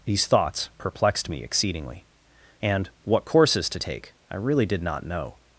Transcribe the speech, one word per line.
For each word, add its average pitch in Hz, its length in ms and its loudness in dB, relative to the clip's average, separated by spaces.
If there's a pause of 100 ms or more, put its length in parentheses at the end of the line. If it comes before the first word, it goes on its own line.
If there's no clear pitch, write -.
These 101 220 0
thoughts 90 500 2
perplexed - 520 0
me 71 140 -6
exceedingly, 80 600 -4 (560)
and 98 280 0 (140)
what 104 220 0
courses 147 440 4
to - 100 -8
take - 360 -8 (180)
I - 40 -8
really 123 300 0
did 92 180 -2
not 80 220 -4
know. 80 340 -8 (200)